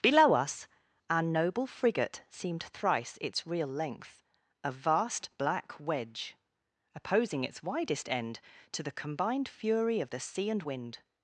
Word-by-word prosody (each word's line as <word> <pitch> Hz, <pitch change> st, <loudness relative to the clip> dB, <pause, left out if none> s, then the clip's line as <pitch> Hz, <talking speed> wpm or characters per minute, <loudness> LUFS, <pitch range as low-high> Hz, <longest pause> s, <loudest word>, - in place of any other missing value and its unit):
Below 305 Hz, +5 st, +10 dB
us, -, -, +1 dB, 0.4 s
our 165 Hz, -, +5 dB
noble 165 Hz, +10 st, +2 dB
frigate 240 Hz, -3 st, +1 dB
seemed 170 Hz, -2 st, -5 dB
thrice 180 Hz, -, 0 dB
its -, -, -1 dB
real 165 Hz, -2 st, -1 dB
length, 145 Hz, +3 st, -6 dB, 0.4 s
a 145 Hz, -, -1 dB
vast 160 Hz, -, +1 dB
black 140 Hz, +3 st, -1 dB
wedge, 135 Hz, -8 st, -4 dB, 0.6 s
opposing 195 Hz, -, +1 dB
its -, -, -5 dB
widest 330 Hz, +3 st, -2 dB
end 115 Hz, -3 st, -2 dB, 0.3 s
to -, -, -3 dB
the 145 Hz, -2 st, -8 dB
combined 230 Hz, -, -1 dB
fury 225 Hz, -1 st, +1 dB
of 125 Hz, -, -7 dB
the 125 Hz, -, -6 dB
sea 190 Hz, +9 st, -2 dB
and 215 Hz, -2 st, 0 dB
wind. 130 Hz, -, -7 dB
165 Hz, 145 wpm, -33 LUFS, 140-220 Hz, 0.6 s, Below